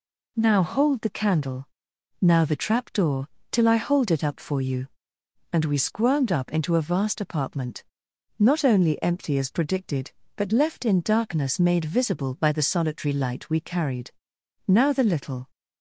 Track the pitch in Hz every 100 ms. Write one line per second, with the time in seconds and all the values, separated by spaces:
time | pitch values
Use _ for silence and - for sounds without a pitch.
0 | _ _ _ - 220 202 170 - 302 262
1 | 214 - 208 170 135 127 - _ _ _
2 | _ _ 175 165 151 156 - 226 - -
3 | 165 135 139 - _ - 226 226 - 285
4 | 247 160 147 - - 139 131 127 131 _
5 | _ _ _ _ _ 165 151 143 - -
6 | 240 285 254 151 131 160 156 165 151 180
7 | 208 - 202 160 135 139 123 - _ _
8 | _ _ _ _ 208 302 269 202 170 151
9 | 175 175 - 139 135 - 151 190 - 139
10 | 131 _ - - 196 226 311 - 233 190
11 | - 220 226 160 135 - 175 175 156 202
12 | 254 156 135 131 156 151 143 175 160 156
13 | 143 139 127 123 - 156 - 175 151 123
14 | 123 _ _ _ _ _ - 196 285 269
15 | 226 160 - 127 127 _ _ _